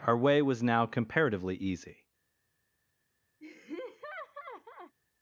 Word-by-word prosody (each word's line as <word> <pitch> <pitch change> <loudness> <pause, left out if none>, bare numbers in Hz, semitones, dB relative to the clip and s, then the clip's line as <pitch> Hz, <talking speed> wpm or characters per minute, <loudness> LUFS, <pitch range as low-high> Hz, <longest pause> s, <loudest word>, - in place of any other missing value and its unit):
Our 115 0 +3
way 145 +4 +4
was 130 -5 -1
now 115 -1 +2
comparatively 110 - -1
easy. 95 -3 -9
115 Hz, 70 wpm, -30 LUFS, 100-135 Hz, -, way